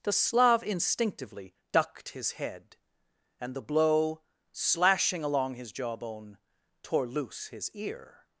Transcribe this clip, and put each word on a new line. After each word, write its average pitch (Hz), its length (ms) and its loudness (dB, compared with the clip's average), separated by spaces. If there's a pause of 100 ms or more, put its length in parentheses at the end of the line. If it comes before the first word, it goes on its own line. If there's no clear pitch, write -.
The 208 80 0
Slav 233 520 4
instinctively 165 880 -2 (180)
ducked - 380 2
his - 220 -6
head, 101 440 -8 (640)
and 127 160 -6
the 131 60 -6
blow, 156 640 2 (280)
slashing 180 720 2
along 135 300 0
his 120 180 -10
jawbone, 110 680 -6 (420)
tore 139 260 0
loose 127 400 -6
his 107 280 -10
ear. 156 500 -10 (160)